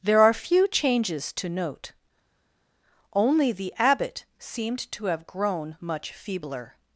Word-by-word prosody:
There 215 Hz, +2 st, +6 dB
are 220 Hz, +1 st, +9 dB
few 360 Hz, -, +3 dB
changes 240 Hz, -, +1 dB
to 180 Hz, -, -4 dB
note. 175 Hz, -4 st, -6 dB, 1.2 s
Only 255 Hz, +5 st, +4 dB
the 190 Hz, -2 st, -7 dB
abbot 280 Hz, -, +2 dB
seemed 235 Hz, +1 st, -5 dB
to 210 Hz, -, -6 dB
have 165 Hz, -2 st, -2 dB
grown 180 Hz, -6 st, -3 dB
much 165 Hz, -3 st, -6 dB
feebler. 150 Hz, -, -8 dB
205 Hz, 130 wpm, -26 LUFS, 170-245 Hz, 1.2 s, are